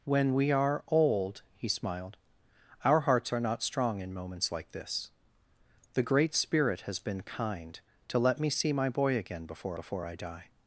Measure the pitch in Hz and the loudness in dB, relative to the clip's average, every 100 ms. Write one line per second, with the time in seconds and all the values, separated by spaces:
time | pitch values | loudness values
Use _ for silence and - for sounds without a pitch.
0 | - 139 135 131 143 139 139 143 - 160 | 2 2 4 4 4 4 2 0 2 4
1 | 151 104 95 - - _ 113 - 104 90 | 4 4 0 -6 -18 _ -6 -4 -4 -4
2 | 92 - _ _ _ _ _ - 123 156 | -8 -16 _ _ _ _ _ -2 4 4
3 | 143 123 - 120 117 113 - - 123 98 | 6 2 2 -2 -2 -2 -4 0 0 -2
4 | 92 95 90 90 - 82 - 85 - - | -6 -6 -8 -6 -4 -6 -8 -12 -8 -8
5 | - _ _ _ _ _ _ _ _ - | -8 _ _ _ _ _ _ _ _ -2
6 | 120 135 156 - - 156 135 90 - 95 | 4 4 4 0 0 2 2 0 -4 -6
7 | - 98 - - 113 92 82 80 _ _ | -4 -6 -6 -4 -4 -4 -10 -16 _ _
8 | - 123 123 127 151 - 156 143 135 123 | -2 2 2 2 -2 0 0 0 0 0
9 | 139 123 92 85 82 78 95 85 - 95 | 0 0 -2 -8 -8 -8 -6 -8 -6 -6
10 | 85 85 87 85 - _ | -6 -8 -10 -10 -16 _